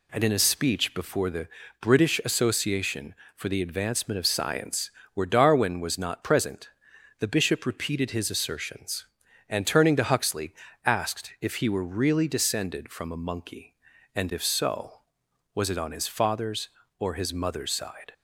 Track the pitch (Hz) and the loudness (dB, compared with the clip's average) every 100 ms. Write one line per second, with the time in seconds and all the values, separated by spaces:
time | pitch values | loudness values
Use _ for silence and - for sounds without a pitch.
0 | _ 107 110 101 - - 147 95 - 95 | _ 0 2 4 2 2 2 2 -2 -4
1 | - 98 92 82 82 - - _ 113 135 | -4 -2 -2 -2 -8 -14 -20 _ 6 8
2 | 160 - - - 120 107 107 98 92 - | 8 2 -2 2 2 2 0 0 -2 -6
3 | 71 - - - 101 95 87 85 104 117 | -10 -16 -20 -8 -2 0 0 -2 -2 -2
4 | - 98 87 - - - - - - - | -2 -2 0 0 -2 -4 -4 -6 -6 -12
5 | - - 92 117 147 147 98 90 85 92 | -10 -4 2 6 8 8 4 0 -4 -4
6 | 90 - - 151 - - - _ _ - | -4 -6 2 2 2 -8 -20 _ _ -20
7 | - _ 107 151 - 156 131 - - 147 | -20 _ 0 2 2 0 -2 -4 -4 -2
8 | 131 113 101 - - 78 - - - - | -2 -2 -2 -4 -4 -6 -8 -10 -10 -10
9 | - _ _ _ _ 104 - 160 156 139 | -10 _ _ _ _ -2 4 6 6 4
10 | 113 139 - 78 78 - - - - 110 | 2 0 0 -4 -10 -12 -20 -2 0 0
11 | 87 - - - 110 - 120 98 90 98 | -2 -8 -12 -6 -6 -2 0 0 -2 0
12 | 139 156 160 131 - 113 95 71 73 - | 2 2 0 0 0 -2 -4 -6 -12 -10
13 | 82 82 85 87 - - - _ _ _ | -8 -6 -4 -6 -8 -16 -18 _ _ _
14 | _ 101 92 87 - - 139 52 - - | _ -4 -2 -2 -2 0 0 -2 -8 -16
15 | _ _ _ _ _ - 98 87 80 78 | _ _ _ _ _ -4 -2 -2 -4 -6
16 | - - 110 110 110 107 - _ _ _ | -8 0 0 0 -4 -6 -10 _ _ _
17 | 98 82 90 87 90 80 67 - - - | -4 -2 -4 -2 -4 -4 -6 -6 -8 -14
18 | - - | -20 -20